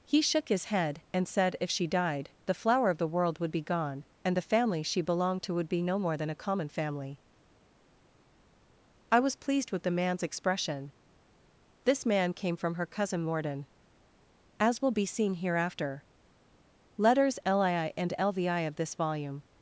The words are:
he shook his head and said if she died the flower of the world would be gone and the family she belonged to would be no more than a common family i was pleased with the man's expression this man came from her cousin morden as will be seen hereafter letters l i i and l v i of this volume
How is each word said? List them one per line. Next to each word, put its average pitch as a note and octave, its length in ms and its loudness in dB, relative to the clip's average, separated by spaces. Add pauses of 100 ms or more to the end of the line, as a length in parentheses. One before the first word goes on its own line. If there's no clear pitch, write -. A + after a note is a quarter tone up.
he D4+ 180 4
shook - 280 0
his F#3+ 160 0
head E3 380 -2 (100)
and F#3 140 0
said F#3 340 2
if F3+ 80 -2
she - 180 -2
died D#3 460 -2 (120)
the F#3 100 0
flower A#3 340 4
of E3 80 0
the E3 100 0
world E3+ 320 0
would E3 140 -2
be E3 100 -2
gone D3 440 -4 (180)
and F3+ 120 2
the F3+ 60 2
family A3 400 2
she E3+ 200 -2
belonged F3+ 420 0
to F3+ 100 -4
would E3+ 140 -2
be F3 140 0
no F3+ 160 0
more E3 200 -2
than D#3 120 -2
a D3+ 60 -6
common G3 320 -2
family C#3+ 540 -6 (1900)
i A#3 80 8
was C4 160 2
pleased C#4 360 -2
with F#3 120 -4
the F3+ 80 0
man's F3+ 320 0
expression D3+ 680 -4 (920)
this C#4 220 2
man F#3+ 280 2
came F3 220 -2
from E3+ 180 -2
her E3+ 120 -4
cousin G3 360 -4
morden D#3 460 -4 (920)
as A#3 220 2
will C4+ 100 2
be G3+ 140 2
seen G3+ 280 0
hereafter E3+ 720 -2 (920)
letters B3+ 480 4
l G3 160 4
i F3+ 140 2
i D#3+ 200 -2
and F3 220 -2
l G3 140 2
v F3+ 160 0
i F3 140 0
of D#3 120 -2
this D#3+ 220 -4
volume D3 480 -4 (180)